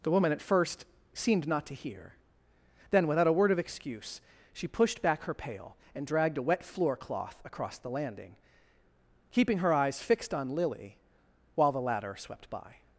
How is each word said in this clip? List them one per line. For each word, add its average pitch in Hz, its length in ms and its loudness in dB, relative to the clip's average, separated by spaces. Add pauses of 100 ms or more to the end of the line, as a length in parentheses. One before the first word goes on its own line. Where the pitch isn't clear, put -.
The 160 80 0
woman 175 200 4
at 147 100 -2
first - 440 0 (280)
seemed 185 340 2
not 151 200 -2
to 139 60 -12
hear; 95 420 -12 (720)
then, 185 180 6
without 160 200 4
a 165 40 6
word 196 200 4
of 175 80 2
excuse, - 600 -10 (320)
she - 140 -8
pushed - 340 0
back 156 220 0
her 175 100 -6
pail 98 440 -12 (160)
and 139 140 -6
dragged 156 300 0
a 131 40 -2
wet 165 220 0
floor 156 320 0
cloth - 480 -8
across - 340 -8
the 127 120 -12
landing, 113 460 -8 (960)
keeping 240 280 2
her 175 140 4
eyes 139 280 2
fixed - 320 0
on 135 220 -4
Lily 123 420 -4 (580)
while 147 160 6
the 131 100 -4
latter 104 340 -2
swept - 340 -16
by. - 280 -10 (200)